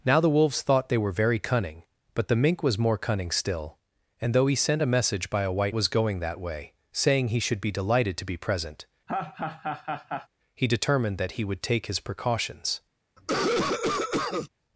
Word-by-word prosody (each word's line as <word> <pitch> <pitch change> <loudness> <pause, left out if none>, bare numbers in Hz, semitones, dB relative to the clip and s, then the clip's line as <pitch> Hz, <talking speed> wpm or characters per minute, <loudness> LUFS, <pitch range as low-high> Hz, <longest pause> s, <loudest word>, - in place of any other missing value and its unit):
Now 135 +5 +6
the 165 0 +5
wolves 150 -2 +4
thought 130 -2 +3
they 120 - +3
were 105 -3 0
very 110 +5 +2
cunning, 95 -9 -2 0.3
but - - -1
the 120 - +3
mink 155 +9 +3
was 130 -7 +2
more 115 -1 +3
cunning 95 -4 -3
still; 85 -3 -2 0.4
and 120 +1 -1
though 130 +1 +5
he 140 - +3
sent 150 +4 +3
a 125 -5 +3
message 105 -5 +1
by 105 -1 0
a 95 - -1
white 100 +3 0
was 110 -4 +3
going 110 -2 +1
that 85 +1 -5
way, 80 -5 -8 0.2
saying 135 -4 +3
he 120 +2 0
should 115 -1 0
be 110 - -2
delighted 100 -1 +1
to 95 - -5
be 95 -2 -5
present, 85 -5 -4 1.7
he 130 - +2
determined 120 -3 +1
that 95 -2 -3
he 115 -4 -3
would 100 -2 -5
take 115 -3 0
his 100 -3 -1
precautions. 120 -3 -2
110 Hz, 180 wpm, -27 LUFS, 95-125 Hz, 1.7 s, Now